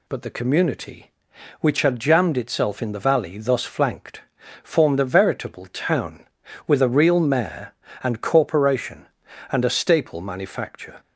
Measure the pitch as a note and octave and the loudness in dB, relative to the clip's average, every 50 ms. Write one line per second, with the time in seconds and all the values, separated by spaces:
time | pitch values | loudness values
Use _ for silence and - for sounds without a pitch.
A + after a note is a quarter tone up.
0 | _ _ C3+ B2+ - A2+ - - A#2+ B2 C#3 E3 F#3 D3+ - - - - D#2+ - | _ _ -8 -8 -8 -10 -8 -4 -2 2 2 2 2 0 -2 -6 -10 -16 -16 -18
1 | - _ _ _ _ _ _ - - - - _ - D#3 D3 - - C#3 B2+ A2+ | -20 _ _ _ _ _ _ -20 -20 -20 -10 _ 0 0 0 2 0 0 0 0
2 | A#2 C#3 D#3 E3+ F#3 F3 C#3+ B2+ A2+ - - - C3 G#2 G2+ - A#2+ G#2+ G#2 G2+ | 2 4 4 4 4 2 0 -2 -4 -4 -2 -2 -2 -2 -2 -4 -6 -6 -6 -2
3 | - C3+ C#3 C3 F#2+ E2+ F#2 G#2 A2 A2+ B2+ A#2+ - - - - C#3+ B2+ F#2+ - | 0 0 0 0 -2 -6 -10 -6 0 0 0 0 0 -8 0 0 0 0 0 -6
4 | _ - - - - _ _ _ - - - - _ - - E3+ D#3 D3 C#3 C3+ | _ -20 -20 -20 -20 _ _ _ -20 -20 -20 -20 _ -2 2 4 4 4 4 0
5 | C3+ B2+ C3 F3+ G#3+ G3 B2+ - - A2 - - F2+ - - - - - E3 C3+ | 0 4 4 4 4 4 0 -2 -8 -12 -10 -12 -16 -14 -12 -10 -4 -2 -2 -2
6 | F#2+ D#2+ D#2+ - - _ _ _ _ - - - - - D3+ B2+ C3 B2 A#2+ C#3+ | -2 -6 -10 -14 -20 _ _ _ _ -20 -20 -14 0 0 2 4 4 4 4 4
7 | D#3+ E3+ F3 F3 E3 C#3+ C#3 B2+ G#2+ E2 D2+ C#2+ - - _ _ _ - - - | 4 4 4 2 2 2 0 0 -2 -4 -8 -14 -16 -16 _ _ _ -20 -18 -6
8 | - B2+ A#2+ - - - - D#3+ D3 - - D3+ C#3 C#3 C#3 A#2+ - - D#2+ D#2 | -4 -4 -4 -4 -4 4 4 4 4 4 0 2 2 2 0 0 -4 -10 -14 -16
9 | - _ _ _ _ - - - - - - C3 A#2+ A#2+ - - - - E3+ D#3 | -20 _ _ _ _ -20 -20 -20 -10 -4 -2 0 0 0 -2 -2 2 2 2 2
10 | - - - E2+ F#2 G2+ F#2 F#2+ F#2+ - - - A2 - - - - - - - | 2 -4 -10 -8 -8 -6 -8 -8 -8 -8 -8 -8 -8 -8 -10 -18 -18 -18 -18 -20
11 | _ _ _ | _ _ _